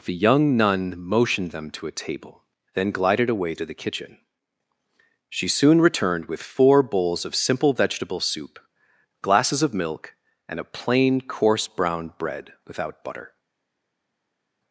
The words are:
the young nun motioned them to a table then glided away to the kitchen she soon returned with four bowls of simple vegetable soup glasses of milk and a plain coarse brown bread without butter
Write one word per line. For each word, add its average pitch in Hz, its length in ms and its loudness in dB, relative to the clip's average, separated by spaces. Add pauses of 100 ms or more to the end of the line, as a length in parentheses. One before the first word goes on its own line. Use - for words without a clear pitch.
the 92 120 -4
young 127 420 4
nun 95 400 0
motioned 95 540 0
them 78 200 -10
to - 140 -14
a 76 60 -8
table - 520 -12 (300)
then 95 160 0
glided 98 400 0
away 92 240 -4
to 80 140 -8
the 80 80 -12
kitchen - 420 -10 (1120)
she - 180 -6
soon 151 320 6
returned 92 460 0
with 78 160 -8
four 139 400 6
bowls 90 420 -2
of - 120 -8
simple 131 360 2
vegetable 95 480 -2
soup - 380 -6 (640)
glasses 113 400 2
of 147 140 0
milk 82 400 -6 (340)
and 82 100 -8
a 80 40 -8
plain 131 580 0
coarse - 460 2
brown 85 500 -2
bread 71 360 -8 (120)
without - 380 -8
butter - 300 -12 (1400)